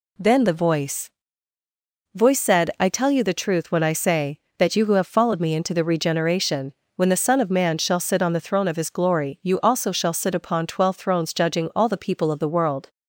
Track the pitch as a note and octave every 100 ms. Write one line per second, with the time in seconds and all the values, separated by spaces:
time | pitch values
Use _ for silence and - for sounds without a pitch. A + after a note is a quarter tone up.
0 | _ - F#3 C4+ G#3 E3 E3+ D3+ C#3 -
1 | - _ _ _ _ _ _ _ _ _
2 | _ F#3 A#3 C#4 - F3+ E3+ - F#3 -
3 | C4+ C#4 G3 F3 - F3+ - E3+ D#3+ D#3+
4 | - E3 C#3+ D3+ _ _ F3 G3+ G#3+ G3
5 | F3+ - A#3 F#3+ D#3+ D#3 E3 E3+ E3 D#3+
6 | E3+ D#3+ D#3+ F#3 - C#3+ C3+ _ _ -
7 | F#3 F#3 - C4 G3 F#3 F3 D#3+ - F3+
8 | - F#3 F3+ E3+ - G3 F#3+ D#3+ D#3+ -
9 | F3+ E3+ C#3+ - F3+ F#3 G#3+ B3+ G#3 F3+
10 | F3 E3+ F#3+ F3 - E3 E3 - F#3 F#3
11 | - F3+ E3 - E3+ F3 D#3+ - A3+ G3
12 | - F3+ D#3+ D3 D3+ E3+ E3 C3+ - _